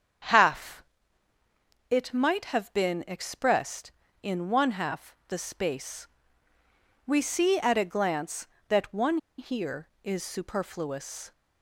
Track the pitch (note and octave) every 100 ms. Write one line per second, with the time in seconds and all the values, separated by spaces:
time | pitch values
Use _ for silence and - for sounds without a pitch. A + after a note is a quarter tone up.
0 | _ _ - A3+ F3+ C3+ - - _ _
1 | _ _ _ _ _ _ _ _ _ B3
2 | B3 B3 C#4 G4+ - A#3+ G3 G3+ F#3 F3
3 | - F3+ - - C4 E3+ - - - _
4 | _ _ G3+ F3+ F3 A#3+ C#4 G3 E3+ -
5 | - _ _ F3+ - - F3+ C3+ - -
6 | - _ _ _ _ _ _ _ _ _
7 | - D4 C4+ - F4+ F#4+ A#3+ A3 F#3 G3+
8 | G3 D3+ E3 - - _ _ G#3 - G3
9 | C4 E4 _ - - B3 D#3+ C3+ D#3+ _
10 | G3+ F#3+ - - F3 G3+ F3+ - D3+ C#3
11 | - - - _ _ _